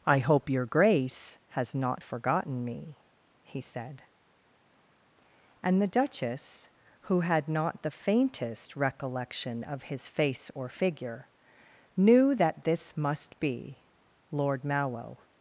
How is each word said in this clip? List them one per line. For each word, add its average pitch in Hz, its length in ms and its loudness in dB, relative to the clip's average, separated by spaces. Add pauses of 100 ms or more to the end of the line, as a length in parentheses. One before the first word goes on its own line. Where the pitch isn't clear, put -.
"I 143 120 6
hope 135 320 4
your 127 160 0
grace 151 720 2 (120)
has - 260 -6
not 131 280 -2
forgotten 127 640 -4
me," 139 320 -10 (480)
he 135 200 -10
said; 127 400 -12 (1600)
and 185 180 4
the 202 60 2
Duchess, - 840 -4 (400)
who 180 120 2
had 160 280 0
not 156 320 -2
the 151 100 -4
faintest 208 880 -2
recollection 127 880 -4
of 139 200 -8
his - 220 -10
face - 460 -2
or 127 160 -8
figure, 135 600 -4 (680)
knew 247 380 8
that 170 300 0
this - 300 -2
must 147 440 -4
be 127 400 -4 (520)
Lord 143 340 0
Mallow. 127 520 -2 (240)